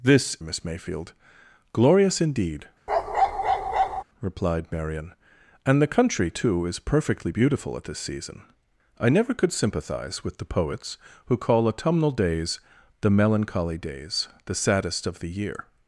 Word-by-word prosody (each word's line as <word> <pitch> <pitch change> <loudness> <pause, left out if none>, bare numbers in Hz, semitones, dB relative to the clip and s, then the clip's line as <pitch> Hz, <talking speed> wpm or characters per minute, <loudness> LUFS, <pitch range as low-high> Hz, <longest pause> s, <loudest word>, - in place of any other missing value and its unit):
"This 135 +1 +6
Miss 80 -1 -6
Mayfield." 85 -1 -8 0.6
"Glorious, 185 - +6
indeed!" 105 - -1 1.5
replied 85 -4 -3
Marian. 80 +1 -6 0.5
"And 135 +2 +5
the 150 - +3
country, 225 - +3
too, 85 -1 0
is 85 - -4
perfectly 145 - 0
beautiful 125 - +1
at - - -10
this - - -9
season. 70 0 -8 0.5
I 120 +2 +4
never 230 - +4
could 185 -5 +1
sympathize 115 - -3
with - - -7
the - - -9
poets - - -3 0.3
who 125 - +2
call 115 -1 +3
autumnal 155 +7 +2
days 85 - -1 0.4
'the 105 - +4
melancholy 105 -5 +2
days - - -4 0.2
the - - -4
saddest 95 -2 +1
of 85 - -5
the 85 - -8
year.'" 100 +3 -7
105 Hz, 135 wpm, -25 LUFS, 85-140 Hz, 1.5 s, This